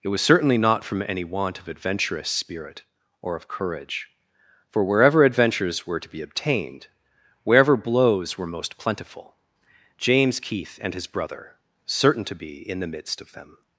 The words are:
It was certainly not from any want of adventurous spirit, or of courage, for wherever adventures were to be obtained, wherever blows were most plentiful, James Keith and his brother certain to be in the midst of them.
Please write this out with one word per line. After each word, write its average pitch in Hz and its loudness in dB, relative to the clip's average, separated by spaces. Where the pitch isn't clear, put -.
It - -6
was 98 -2
certainly 147 4
not 110 2
from 101 -4
any 95 -4
want 92 -4
of - -16
adventurous 87 -6
spirit, 78 -8
or 87 -4
of 82 -14
courage, 80 -8
for 107 0
wherever 127 6
adventures 117 2
were 85 -4
to - -12
be 78 -10
obtained, 76 -6
wherever 135 6
blows 113 2
were 90 -6
most 85 -10
plentiful, - -8
James 131 2
Keith - -8
and 95 -6
his 90 -10
brother - -10
certain 127 2
to 95 -8
be 78 -14
in 92 -6
the 90 -4
midst 78 -10
of - -20
them. - -20